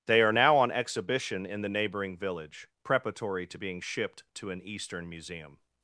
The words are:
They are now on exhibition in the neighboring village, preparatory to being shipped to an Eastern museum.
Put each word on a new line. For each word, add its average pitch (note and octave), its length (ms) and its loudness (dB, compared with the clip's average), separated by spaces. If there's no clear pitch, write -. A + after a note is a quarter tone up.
They A2+ 140 8
are G#2+ 120 6
now C#3 240 8
on B2 140 4
exhibition G#2+ 720 -4
in G2+ 160 -6
the G#2 80 -2
neighboring G2+ 480 -2
village, F2 500 -8
preparatory G#2 640 -2
to - 100 -14
being F2+ 260 -8
shipped - 420 -6
to G2+ 140 -10
an F#2 120 -8
Eastern F2+ 480 -10
museum. D#2+ 500 -14